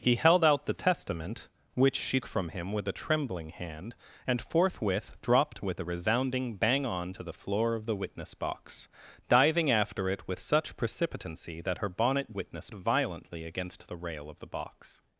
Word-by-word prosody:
He 125 -1 +5
held 165 +6 +7
out 150 -2 +6
the - - -3
Testament, 110 - -1 0.3
which 135 +1 +5
she 130 - +2
from 90 -3 -2
him 90 +3 -6
with 100 -2 -2
a - - -3
trembling 115 - -1
hand 90 +6 -9 0.3
and 125 -2 +2
forthwith 115 - 0
dropped 125 +3 +3
with 95 -2 -3
a 95 - -3
resounding 120 +8 0
bang 125 +7 +3
on 90 -4 -3
to - - -10
the - - -7
floor 115 +3 0
of 110 -1 -5
the 110 -2 -1
witness 100 - -6
box, - - -4 0.4
diving 150 +4 +6
after 100 -3 +1
it 95 - -3
with - - -3
such - - +2
precipitancy 80 0 -3
that 90 -1 -2
her 105 - -1
bonnet 125 +9 +1
witness - - -7
violently 80 -1 -1
against 90 +2 -6
the 90 - -8
rail 80 -3 -7
of 75 - -17
the - - -11
box. - - -9
105 Hz, 180 wpm, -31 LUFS, 90-130 Hz, 0.4 s, held